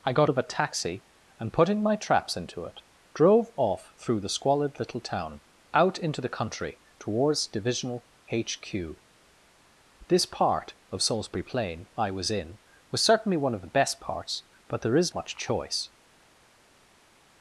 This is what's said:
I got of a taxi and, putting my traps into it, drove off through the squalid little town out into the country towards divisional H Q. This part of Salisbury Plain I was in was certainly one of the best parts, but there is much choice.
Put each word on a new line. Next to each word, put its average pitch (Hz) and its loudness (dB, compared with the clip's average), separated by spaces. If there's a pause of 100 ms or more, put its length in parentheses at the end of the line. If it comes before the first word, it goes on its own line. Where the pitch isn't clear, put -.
I 131 0
got 147 6
of 131 2
a 123 2
taxi - -4 (340)
and, 113 -6
putting 202 4
my 214 2
traps - 0
into 85 -8
it, - -14 (340)
drove 214 6
off 104 -2
through 113 -2
the 95 -8
squalid 143 0
little 117 -6
town 78 -6 (320)
out 180 4
into 151 -2
the 127 -4
country - -6 (180)
towards 139 0
divisional 120 -4 (220)
H - -4
Q. 82 -6 (1080)
This 180 4
part - 0 (160)
of 95 -4
Salisbury 101 -2
Plain 92 -4
I 107 0
was 95 -4
in 98 -4 (320)
was 123 -2
certainly 214 4
one 135 0
of 95 -6
the - -14
best - 2
parts, - -8 (260)
but - -4
there 120 2
is 175 2
much - -8
choice. - -4 (1500)